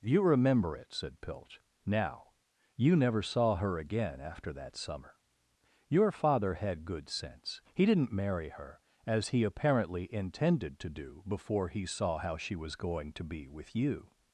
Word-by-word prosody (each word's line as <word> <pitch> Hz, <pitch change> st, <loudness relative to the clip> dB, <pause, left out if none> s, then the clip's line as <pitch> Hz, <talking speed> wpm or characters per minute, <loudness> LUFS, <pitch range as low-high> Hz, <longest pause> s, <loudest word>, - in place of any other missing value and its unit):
"You 160 Hz, -, +5 dB
remember 130 Hz, -, +5 dB
it," -, -, -15 dB
said -, -, -6 dB
Pilch, -, -, -12 dB, 0.2 s
"now. 105 Hz, +1 st, -1 dB, 0.4 s
You 150 Hz, +9 st, +6 dB
never 125 Hz, -8 st, +4 dB
saw 110 Hz, +4 st, +3 dB
her 100 Hz, -4 st, -1 dB
again 80 Hz, -, -3 dB
after 75 Hz, +3 st, -9 dB
that -, -, -12 dB
summer. -, -, -9 dB, 0.7 s
Your 200 Hz, +7 st, +6 dB
father 130 Hz, -, +2 dB
had 90 Hz, -7 st, -4 dB
good -, -, -7 dB
sense. -, -, -6 dB
He 185 Hz, -, +5 dB
didn't 180 Hz, -, +5 dB
marry 95 Hz, -6 st, -2 dB
her, -, -, -14 dB, 0.3 s
as 110 Hz, -2 st, +1 dB
he 120 Hz, -3 st, +3 dB
apparently 105 Hz, -, +1 dB
intended 100 Hz, -, 0 dB
to 90 Hz, -, -7 dB
do 75 Hz, +4 st, -13 dB
before 105 Hz, -1 st, -1 dB
he 95 Hz, +1 st, -5 dB
saw -, -, -1 dB
how 80 Hz, -1 st, -4 dB
she 95 Hz, +5 st, -5 dB
was 80 Hz, -2 st, -8 dB
going 85 Hz, -4 st, -5 dB
to 85 Hz, -, -9 dB
be 75 Hz, -4 st, -10 dB
with 75 Hz, +8 st, -15 dB
you. 130 Hz, +2 st, -1 dB
105 Hz, 165 wpm, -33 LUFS, 85-125 Hz, 0.7 s, You